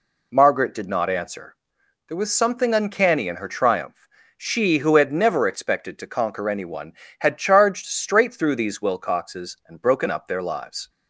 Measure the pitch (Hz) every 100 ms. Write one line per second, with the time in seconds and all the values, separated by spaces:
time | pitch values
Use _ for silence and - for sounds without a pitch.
0 | _ _ _ 127 143 131 120 - 95 95
1 | 87 92 82 - 67 _ _ _ _ _
2 | _ 170 208 - 233 247 247 220 208 -
3 | 190 151 92 87 95 - 123 98 71 _
4 | _ _ _ _ - 240 202 151 151 156
5 | 139 151 220 170 101 - - 95 - 82
6 | 98 - 110 101 104 104 87 78 76 _
7 | - _ 151 131 - 196 208 185 - -
8 | - - 247 - 156 123 107 98 101 92
9 | - 87 - 90 90 - _ 82 120 131
10 | - 78 _ 92 90 76 62 - - _